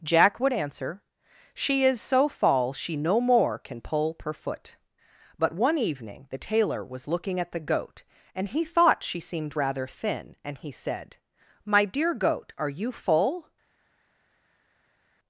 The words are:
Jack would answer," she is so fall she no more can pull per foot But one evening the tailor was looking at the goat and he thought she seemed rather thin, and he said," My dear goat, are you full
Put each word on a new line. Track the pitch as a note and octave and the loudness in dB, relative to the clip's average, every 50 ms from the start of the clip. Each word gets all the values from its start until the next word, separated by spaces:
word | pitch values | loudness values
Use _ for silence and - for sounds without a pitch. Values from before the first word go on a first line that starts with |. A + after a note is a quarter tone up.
| E3 | 0
Jack | D3 E3+ F3 - G3+ - - | 4 6 6 6 6 4 2
would | B3 C4+ B3+ | 0 0 0
answer," | G3+ D3+ C#3+ - - C3+ C#3 F3+ G3+ _ _ _ _ _ _ _ - - _ _ | 0 -2 -4 -4 -6 -6 -6 -6 -10 _ _ _ _ _ _ _ -20 -20 _ _
she | - - - C#4 C4+ C4 | -4 -2 0 2 4 4
is | C4 C4 A3+ | 2 2 2
so | - - C4+ B3+ C#4+ | -2 2 4 4 4
fall | D4 - - - E3+ C#3 C3 B2 B2+ C#3 | 2 2 2 4 4 4 4 2 -2 -4
she | - - - E3 | -6 -6 -4 -4
no | C#3+ D3 D#3+ G3 A#3 | -2 0 2 2 2
more | B3 B3 B3 A#3 E3+ B2 G#2+ G#2+ | 4 4 4 4 4 2 0 -6
can | _ - A#2+ A#2 | _ -10 -12 -10
pull | - - D#3+ D3+ D3+ D#3+ D#3+ | -6 -4 -2 0 0 -2 -4
per | - - D#3 D3+ | -4 -8 -8 -8
foot | - - D3 G#2+ - _ - - _ _ _ _ _ _ _ _ _ - - _ | -6 -6 -8 -8 -6 _ -18 -18 _ _ _ _ _ _ _ _ _ -20 -20 _
But | - D#3+ - - | -2 -2 0 0
one | F3 A3+ C#4+ E4 | 0 0 0 2
evening | D#4+ A#3+ F3+ C#3+ C3 A#2+ G#2+ G2+ - C3+ _ | 0 0 -2 -2 -4 -8 -12 -12 -14 -12 _
the | C3+ C3 | -10 -10
tailor | - - G#3+ A3+ G#3+ E3+ B2+ A2 G2 | -6 0 0 2 2 2 0 -4 -4
was | - B2+ B2 - | -8 -8 -8 -4
looking | C#3 E3 F3 - G3+ F#3 F3+ | -4 -4 -2 -2 -4 -4 -4
at | E3+ - | -4 -4
the | - E3+ | -6 -8
goat | D#3 C#3 D#3+ A#2+ - - _ - _ _ _ _ _ _ _ | -2 0 -2 -2 -2 -6 _ -20 _ _ _ _ _ _ _
and | F#3 G3 | -6 -6
he | G3 A3 D4+ E4 | -4 -2 -4 -4
thought | - - E4 F4 D#4+ - - - | 0 2 4 6 6 4 2 -2
she | - - F3 | -8 -6 -6
seemed | - - - D#3+ D#3 D3+ - | -6 -4 -4 -4 -6 -4 -2
rather | D#3 C#3 C3+ C#3 C3+ C3 | -2 -2 -2 -2 -4 -6
thin, | C3 - - - G#3+ D3+ G#2+ C2+ A#1+ - _ | -8 -8 -6 -4 -4 -4 -4 -8 -14 -20 _
and | - C#3+ D3 | -12 -12 -12
he | - - D3+ | -10 -10 -8
said," | B2+ - - D3 A#2+ G2 D#2+ - - _ _ _ _ _ _ _ _ _ _ | -6 -4 -4 -4 -4 -6 -8 -14 -20 _ _ _ _ _ _ _ _ _ _
My | G#3 G#3 G3+ G#3 | 2 2 2 2
dear | F#3+ - C#4 D#4 E4+ D#4 | 2 -2 -2 -2 -2 -2
goat, | G#3 F#3+ D#3+ A#2+ E2+ - - - | 0 0 0 0 0 -6 -16 -8
are | - D3 D3 | -6 -6 -6
you | C#3 D3+ G3+ - G3 | -4 -4 -6 -6 -6
full | - - - D#3+ D#3 F#3+ B3+ E4+ F4+ - _ _ _ _ _ _ _ _ _ _ _ _ _ _ _ _ _ _ _ _ _ _ _ _ _ _ _ _ _ _ _ _ _ _ _ _ | -4 2 2 4 4 4 2 0 -4 -12 _ _ _ _ _ _ _ _ _ _ _ _ _ _ _ _ _ _ _ _ _ _ _ _ _ _ _ _ _ _ _ _ _ _ _ _